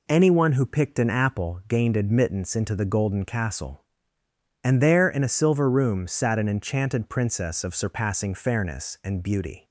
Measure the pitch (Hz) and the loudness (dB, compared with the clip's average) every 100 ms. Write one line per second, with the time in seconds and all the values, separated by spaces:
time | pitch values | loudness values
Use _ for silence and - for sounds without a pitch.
0 | - 156 185 170 160 135 127 151 143 - | 2 4 6 6 4 2 0 0 -2 0
1 | 117 120 131 - 85 87 - 117 117 110 | 0 2 0 0 -6 -6 -2 0 2 0
2 | 104 117 123 98 92 113 107 101 101 107 | 2 2 2 0 -4 -4 -2 -2 0 0
3 | 107 98 95 120 113 - 67 69 _ _ | 0 -2 -4 -4 -4 -6 -10 -12 _ _
4 | _ _ _ _ _ _ 123 131 151 170 | _ _ _ _ _ _ 0 4 4 4
5 | 185 139 135 - 156 147 135 127 127 95 | 2 0 -4 0 0 2 2 2 2 -2
6 | 90 - 120 110 107 101 - 135 135 127 | -4 -4 -2 0 0 -2 -2 -4 -2 -4
7 | 107 - 120 - 85 82 92 - 101 - | -4 -2 -2 -2 -6 -4 -6 -4 -6 -4
8 | 110 98 101 92 127 113 90 67 - - | -4 -2 -6 -4 -2 -2 -2 -6 -12 -10
9 | 95 95 92 101 82 - _ | -6 -6 -2 -2 -4 -12 _